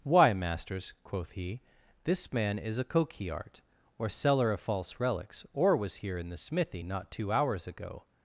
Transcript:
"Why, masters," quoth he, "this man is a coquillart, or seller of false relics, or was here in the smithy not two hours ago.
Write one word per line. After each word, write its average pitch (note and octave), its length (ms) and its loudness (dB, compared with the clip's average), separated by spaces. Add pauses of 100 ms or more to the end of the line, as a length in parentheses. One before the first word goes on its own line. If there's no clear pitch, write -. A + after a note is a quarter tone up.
"Why, C#3+ 300 8
masters," F2+ 600 -4 (100)
quoth F2+ 280 -6
he, F#2 300 -6 (420)
"this - 280 -2
man G#2 280 0
is A2 180 -4
a B2+ 60 -2
coquillart, - 760 -2 (360)
or A2 120 -4
seller C3 420 2
of G#2 80 -2
false G2 420 -4
relics, A2 540 -4
or E3+ 240 4
was G2+ 200 -4
here F#2+ 200 -4
in F2 120 -6
the F2 80 -8
smithy D#3 460 -4
not F2+ 300 -6
two G#2 200 -4
hours A#2+ 360 0
ago. - 380 -12 (180)